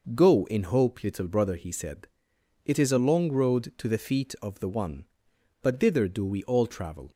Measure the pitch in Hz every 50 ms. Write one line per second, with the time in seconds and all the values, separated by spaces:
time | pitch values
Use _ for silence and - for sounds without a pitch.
0 | _ - 117 120 170 190 160 104 90 - 110 107 95 87 120 131 131 117 - -
1 | - 101 - - 95 87 95 104 104 95 90 - - 90 85 - - 78 73 82
2 | - _ _ _ _ _ _ _ _ _ _ _ _ - 143 156 147 127 135 127
3 | 123 139 160 175 175 160 139 131 131 127 123 123 120 - _ - - 113 113 107
4 | - - 135 135 131 - - - - 104 95 - - 95 98 113 101 85 71 69
5 | - _ _ _ _ _ _ _ _ _ _ _ - 135 127 131 220 226 175 139
6 | 104 90 92 107 98 95 101 98 - - 123 123 117 - - - 92 80 80 76
7 | 65 - _